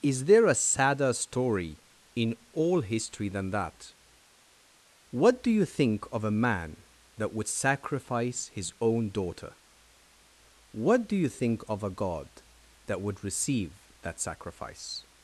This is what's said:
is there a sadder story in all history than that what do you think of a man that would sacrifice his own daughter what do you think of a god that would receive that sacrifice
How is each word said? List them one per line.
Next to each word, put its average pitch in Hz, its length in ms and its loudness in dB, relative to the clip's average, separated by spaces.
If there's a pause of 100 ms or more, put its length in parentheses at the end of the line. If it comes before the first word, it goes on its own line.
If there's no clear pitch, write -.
is 135 220 0
there 214 220 8
a 139 80 6
sadder 135 580 2
story 101 640 0 (380)
in 113 200 0 (180)
all 170 280 2
history 104 480 -4
than 95 220 -4
that 92 420 -6 (1160)
what 226 320 4
do 240 80 2
you 214 120 4
think 117 480 2
of 110 120 -4
a 107 80 0
man 104 540 0 (340)
that 107 160 -4
would 107 120 -4
sacrifice - 1040 -2
his 95 300 -8
own 113 300 2
daughter 95 420 -6 (1200)
what 202 360 0
do 214 80 -2
you 175 140 2
think 117 400 -2
of 104 140 -4
a 101 80 -4
god 87 540 -6 (420)
that 95 160 -4
would 101 240 -6
receive 98 680 -4 (100)
that - 200 -8
sacrifice - 840 -10 (180)